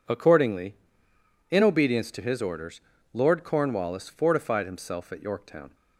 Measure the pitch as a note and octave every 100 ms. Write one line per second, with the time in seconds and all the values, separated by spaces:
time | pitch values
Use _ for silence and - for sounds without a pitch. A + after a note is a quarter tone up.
0 | - A#2+ E3 E3 B2+ F#2+ F#2 - _ _
1 | _ _ _ _ _ F3+ G#3+ D#3+ C#3+ A#2+
2 | A2+ - A2+ B2+ G2 D#2+ D#2+ - _ _
3 | _ A2+ C#3 E3+ - D#3 C#3+ G#2+ F2 F2+
4 | - - D#3+ D#3 - A2 F#2 F#2 - F2
5 | - F2 G#2 G2 - D#2+ C#2 _ _